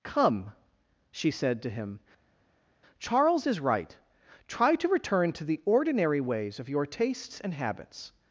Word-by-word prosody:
Come!" 105 - +2 0.6
she 160 - 0
said 130 -5 -1
to 125 - -5
him, 105 -2 -9 1.0
Charles 290 +5 +3
is 260 - +1
right. - - -1 0.5
Try 310 - +4
to 330 +2 0
return 195 - +2
to 160 - -10
the 155 0 -2
ordinary 210 - +3
ways 110 -5 -4
of 130 - -11
your 145 +1 0
tastes 240 - -4
and 200 -3 -6
habits. 145 -4 -7
160 Hz, 145 wpm, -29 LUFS, -, 1.0 s, Try